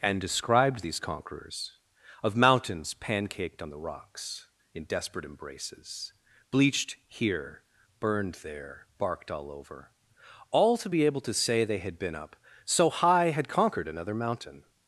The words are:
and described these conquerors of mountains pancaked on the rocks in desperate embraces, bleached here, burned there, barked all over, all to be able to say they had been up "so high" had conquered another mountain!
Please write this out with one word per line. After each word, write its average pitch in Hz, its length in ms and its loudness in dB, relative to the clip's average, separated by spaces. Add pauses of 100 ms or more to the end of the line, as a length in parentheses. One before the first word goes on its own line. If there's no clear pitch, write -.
and 98 200 2
described 120 600 2
these 82 200 -6
conquerors - 760 -10 (440)
of 104 140 0
mountains 120 580 4
pancaked 101 680 -4
on 78 80 -10
the 73 80 -12
rocks - 720 -12 (240)
in 80 120 -10
desperate 87 400 -6
embraces, - 880 -14 (380)
bleached 139 460 2 (120)
here, 82 540 -4 (360)
burned 104 380 -2
there, 71 500 -14 (120)
barked 90 320 -4
all 73 200 -8
over, 71 420 -16 (580)
all 208 260 6
to 214 140 -8
be 165 160 4
able 139 160 2
to 113 120 -6
say 117 320 2
they 104 140 0
had 87 200 -8
been 85 160 -4
up 76 220 -12 (280)
"so 170 240 4
high" 175 420 4
had 143 180 -2
conquered 101 400 2
another 85 260 -4
mountain! 113 480 -4 (240)